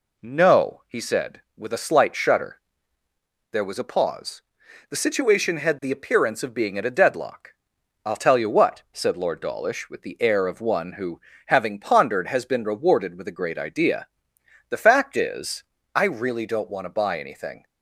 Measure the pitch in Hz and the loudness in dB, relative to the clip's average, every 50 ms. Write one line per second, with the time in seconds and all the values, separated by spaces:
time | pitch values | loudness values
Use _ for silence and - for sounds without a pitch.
0 | _ _ _ _ - 113 131 151 180 185 147 104 73 50 - _ _ _ - 117 | _ _ _ _ -16 -8 0 4 6 6 8 6 4 2 -6 _ _ _ -12 -10
1 | - - 117 92 71 - - - _ _ _ - 104 107 113 - - - 165 143 | -4 -2 -2 -2 -2 -4 -12 -20 _ _ _ -14 -8 -8 -8 -8 -4 4 4 4
2 | 120 - - - - 151 123 101 - - - _ _ _ _ _ _ _ _ _ | 4 4 0 -2 2 2 2 2 0 -8 -14 _ _ _ _ _ _ _ _ _
3 | _ _ _ _ _ _ _ _ _ _ - 107 101 95 95 107 120 - - 190 | _ _ _ _ _ _ _ _ _ _ -6 -6 -4 -4 -6 -8 -10 -4 0 0
4 | 127 82 65 - - - - - _ _ _ _ _ _ - - _ _ 143 - | 0 0 -2 -8 -14 -16 -18 -18 _ _ _ _ _ _ -20 -20 _ _ -8 -4
5 | - 302 285 - 277 220 202 196 - - 175 151 139 165 151 135 - 131 131 - | -4 -2 -2 0 2 2 2 2 2 -2 -4 0 0 -2 -2 0 -2 -6 -6 -6
6 | - - 262 208 143 113 107 - - 127 113 127 110 101 92 101 101 123 123 151 | -4 0 2 2 2 2 -2 -6 -8 -6 -2 -2 -2 -2 -2 -4 -4 -2 2 4
7 | 190 156 - 82 69 55 - - - - _ _ _ _ _ _ _ _ _ _ | 4 4 4 0 -10 -10 -14 -18 -20 -20 _ _ _ _ _ _ _ _ _ _
8 | _ 107 110 - - 151 131 123 113 104 131 202 185 104 - - _ _ _ - | _ -6 -6 2 4 4 4 4 2 2 4 4 4 4 2 -10 _ _ _ -2
9 | - 113 92 87 90 87 80 76 - 78 60 53 67 92 117 - - _ 73 - | -2 -2 0 0 -4 -4 -4 -4 -6 -8 -6 -4 -6 -6 -6 -6 -10 _ -14 -14
10 | _ 101 - _ 120 117 107 101 95 92 90 - 110 113 104 85 82 87 82 98 | _ -14 -4 _ 0 2 2 2 0 -2 -4 -4 -2 -2 -2 -2 -2 -6 -10 -8
11 | 98 87 82 _ _ - - - _ - 151 135 110 110 101 104 - - 240 220 | -8 -8 -8 _ _ -20 -20 -20 _ 2 2 2 2 0 -8 -8 -2 4 4 4
12 | 180 117 104 95 87 - 135 127 120 _ 131 120 107 107 104 107 143 180 165 117 | 4 4 0 -2 -2 -2 -4 -4 -2 _ -4 -2 -2 -4 -6 0 2 2 2 2
13 | 98 90 85 90 92 101 87 90 90 85 80 73 73 76 _ - 165 127 69 - | 0 -4 -10 -10 -12 -12 -8 -6 -6 -6 -4 -6 -8 -8 _ -2 0 0 0 -2
14 | - _ _ _ _ _ _ _ _ _ _ _ _ _ 120 - - 214 247 277 | -8 _ _ _ _ _ _ _ _ _ _ _ _ _ -8 4 6 6 6 6
15 | 269 - - - 87 - 50 64 80 - - - _ _ _ _ _ _ _ - | 2 -2 -2 -2 -2 -2 -4 -8 -10 -10 -12 -12 _ _ _ _ _ _ _ 0
16 | - 101 85 104 120 127 120 117 113 101 113 107 101 - 101 95 92 87 85 107 | 0 0 -2 -2 -4 -4 -4 -4 -4 -4 -4 -4 -4 -4 -8 -10 -10 -6 _ -2
17 | 104 98 87 78 69 69 73 _ - 73 64 - _ _ _ _ | -2 0 -2 -4 -6 -12 -14 _ -12 -12 -12 -14 _ _ _ _